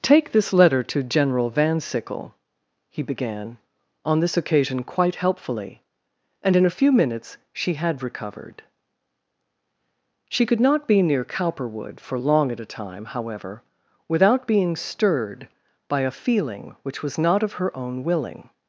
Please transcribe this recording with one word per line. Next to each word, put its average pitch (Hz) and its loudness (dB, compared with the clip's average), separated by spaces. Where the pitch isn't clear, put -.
"Take 302 4
this 214 2
letter 170 6
to 139 -4
General 127 0
Van 156 2
Sickle," - -6
he - -6
began, 117 -6
on 156 2
this 170 0
occasion 139 0
quite 180 0
helpfully, 113 -4
and 190 2
in 185 6
a 175 0
few 277 4
minutes 131 0
she - -4
had 151 -2
recovered. - -10
She - 0
could 214 0
not 285 2
be 202 4
near 143 2
Cowperwood 123 -6
for - -6
long 143 2
at 117 -6
a 107 -10
time, 101 -10
however, 110 -8
without 190 2
being 185 2
stirred 117 -2
by 139 0
a 131 0
feeling 135 -2
which - -8
was 143 -4
not 175 2
of 202 -6
her - -4
own 127 -6
willing. 139 -4